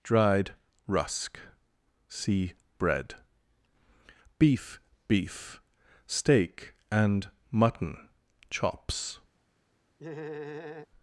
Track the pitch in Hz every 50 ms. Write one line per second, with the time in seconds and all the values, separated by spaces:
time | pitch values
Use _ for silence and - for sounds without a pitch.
0 | _ - 117 113 107 101 98 98 95 - - _ _ _ _ _ _ - 98 85
1 | 73 - - - - - - - - - - _ _ _ _ _ _ _ _ _
2 | _ _ - - - - 101 95 92 90 - _ _ _ _ _ 92 85 71 67
3 | 65 - - - _ _ _ _ _ _ _ _ _ _ _ _ _ _ _ _
4 | _ - - _ _ - _ _ 160 151 131 - - - - - _ _ _ _
5 | _ - 113 98 87 92 - - - - - - _ _ _ _ _ _ _ _
6 | _ - - - - - 143 113 87 85 _ - - - _ _ _ _ 107 107
7 | 107 101 101 98 - - _ _ _ _ - 110 113 117 - - 92 78 71 -
8 | - _ _ _ _ _ _ _ - _ - - - 92 - - _ - - -
9 | - - - - _ _ _ _ _ _ _ _ _ _ _ _ _ _ _ _
10 | 147 165 151 156 156 151 151 151 147 147 151 151 165 151 160 160 151 _ _ -